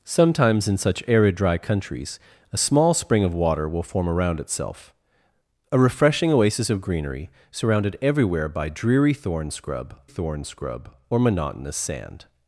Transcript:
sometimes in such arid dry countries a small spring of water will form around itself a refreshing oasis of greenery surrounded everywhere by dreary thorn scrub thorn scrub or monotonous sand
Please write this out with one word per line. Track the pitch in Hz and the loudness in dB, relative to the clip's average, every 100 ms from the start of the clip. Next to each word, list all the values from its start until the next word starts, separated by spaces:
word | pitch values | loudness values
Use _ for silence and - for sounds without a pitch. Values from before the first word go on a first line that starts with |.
sometimes | - - 165 160 117 107 101 | -2 4 4 6 4 4 0
in | 98 | 0
such | 101 90 - | 0 -2 2
arid | 113 104 | 4 4
dry | 90 95 85 | 4 0 0
countries | - 101 - 64 69 - _ _ _ | -2 -4 -4 -10 -10 -14 _ _ _
a | |
small | 104 - 143 165 | -4 2 4 4
spring | 165 - 110 | 2 0 2
of | 95 | 2
water | 85 82 78 78 | 2 0 0 -2
will | 85 | -4
form | - 98 87 | -4 -2 0
around | 85 90 82 | 0 0 -2
itself | 69 - 55 - - _ _ _ _ _ _ _ _ | -6 -8 -8 -10 -20 _ _ _ _ _ _ _ _
a | 131 | 4
refreshing | 127 - 151 - 165 | 4 4 2 2 2
oasis | 143 104 - 113 | 4 4 2 -2
of | 101 | -2
greenery | 95 85 73 67 87 _ _ | -2 -4 -4 -8 -12 _ _
surrounded | - 113 107 101 - | -4 0 0 0 -2
everywhere | 139 147 107 82 78 | -2 2 0 0 -2
by | 78 76 | -4 -8
dreary | 76 110 131 147 | -4 2 4 2
thorn | 143 98 82 78 | 0 -4 -4 -6
scrub | - - 65 65 - | -10 -8 -8 -10 -18
thorn | _ - 80 73 | _ -8 -6 -6
scrub | 71 - 67 60 - _ _ | -10 -10 -10 -10 -14 _ _
or | 120 | 0
monotonous | 123 90 73 - 69 | 2 0 -4 -8 -10
sand | - - 69 50 - - _ | -8 -8 -8 -12 -18 -20 _